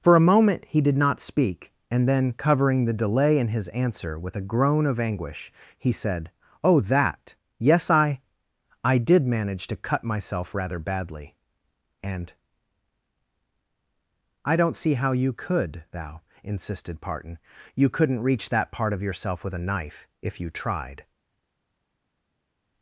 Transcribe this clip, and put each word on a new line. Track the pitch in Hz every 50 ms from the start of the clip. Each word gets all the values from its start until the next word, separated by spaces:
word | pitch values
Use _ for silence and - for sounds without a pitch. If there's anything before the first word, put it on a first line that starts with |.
For | _ 175 175
a | 165 165 175
moment | 196 220 220 208 175 - -
he | - - 156
did | 139 143 139
not | 139 147 143 - -
speak, | - - - 151 135 98 87 _ - - _ _ _ _
and | 120 123 123
then, | 127 135 135 131 127
covering | 120 - - 151 147 131 139 139 131 131 123
the | 117 113
delay | 104 113 101 107 127 143 151 151
in | 143 120 107
his | 110 113 98 -
answer | - 120 127 123 113 - - 82 78
with | 80 87 90 -
a | 104 95
groan | 98 113 120 135 143 151 151 151
of | 143 123
anguish, | 117 117 113 107 85 82 73 71 - - - _ - - - _
he | _ - 127
said: | 117 - - 107 92 85 82 82 _ _ _ _ _ _ -
"Oh, | 175 180 147
that! | 101 95 127 143 135 90 - _ _ - - _ _ _ _
Yes | _ 113 135 160 175 - -
I | 170 156 151 147 143 - _ _ _ _ _ _ _ _ _ _ _ _
I | - 123 131
did | 123 117 117 175 185 135
manage | 123 120 113 104 101 98 95 -
to | - 110
cut | - - - 151 - -
myself | 117 107 107 - - 101 90 90 - -
rather | 98 92 87 92
badly | 85 80 95 95 95 92 80 78 76 73 71 _ _ _ _ _ _ _ _ _ _ _ _ _ _ -
and" | 98 95 90 87 - - _ _ _ _ _ _ _ _ _ _ _ _ _ _ _ _ _ _ _ _ _ _ _ _ _ _ _ _ _ _ _ _ _ _ _ _ _ _ _ _ _ _
"I | 143 156
don't | 165 170 165 -
see | - - 160 143
how | 120 135 135 131
you | 127 127 135 120
could, | - - - 185 165 104 80 73 85 - _
thou," | - 85 80 73 80 80 _ _ _ _ -
insisted | - 104 95 - - 98 - - - 85 -
Parton. | - 95 82 73 - 82 85 - _ _ - - - - _
"You | - 139 131
couldn't | - - 160 131 131 113
reach | 113 131 135 117 - -
that | 123 113 - -
part | - - 117 107 104
of | 92
yourself | 101 98 90 - - 104 92 85 -
with | 98 87
a | 87 87
knife, | 95 101 92 78 76 - - - _ _ _
if | - - - -
you | 87 82
tried." | - - - 120 98 80 67 65 69 - - _ _ _ _ _ _ _ _ _ _ _ _ _ _ _ _ _ _ _ _ _ _ _ _ _ _ _ _ _ _ _ _ _ _ _